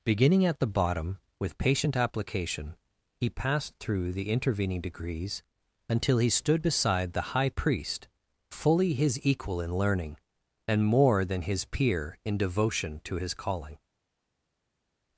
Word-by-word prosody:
Beginning 135 - +5
at 165 -4 -1
the 135 - +2
bottom, 90 -2 -1 0.2
with - - -5
patient 135 +2 +2
application 95 - -2 0.4
he 120 - -1
passed 140 +5 -2
through 95 -6 -2
the 95 +3 -4
intervening 100 -7 0
degrees 85 +1 -6 0.4
until 120 +3 +2
he 120 +1 +4
stood 155 +7 +3
beside 95 - +2
the - - -4
high 135 +1 +3
priest, - - -2 0.4
fully 165 +3 +3
his 140 -1 +1
equal 105 -10 0
in 85 +1 -4
learning, 90 -6 0 0.5
and 105 -1 +3
more 115 -3 +5
than 95 0 -3
his 95 0 -2
peer 85 - -1
in 105 -2 -2
devotion 100 -5 -1
to 95 - -5
his 90 +1 -3
calling. 80 -6 -6
100 Hz, 140 wpm, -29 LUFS, 90-130 Hz, 0.5 s, Beginning